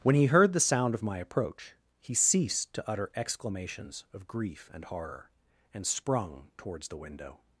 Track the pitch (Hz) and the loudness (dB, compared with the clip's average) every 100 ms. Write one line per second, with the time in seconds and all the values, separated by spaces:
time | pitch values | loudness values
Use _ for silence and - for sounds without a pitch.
0 | 131 143 139 165 196 175 - 127 123 113 | 6 6 8 8 6 6 2 4 2 0
1 | 107 95 90 - 90 - - - _ _ | -2 -4 -2 -2 -2 -6 -20 -20 _ _
2 | - 120 - 190 127 - - - - 104 | -4 2 4 4 2 -2 -6 -8 -6 -4
3 | 101 - 117 - 117 95 90 - 71 - | -4 -4 -6 -6 -6 -6 -8 -10 -14 -16
4 | - 104 95 117 107 76 - 82 80 90 | -16 -18 -10 -6 -6 -8 -16 -16 -10 -8
5 | 80 65 - _ _ _ _ 104 92 - | -8 -12 -18 _ _ _ _ -8 -6 -4
6 | - 131 90 67 71 - 104 82 - 78 | 0 0 -2 -10 -18 -14 -12 -10 -10 -12
7 | 76 71 69 64 _ _ | -12 -12 -14 -16 _ _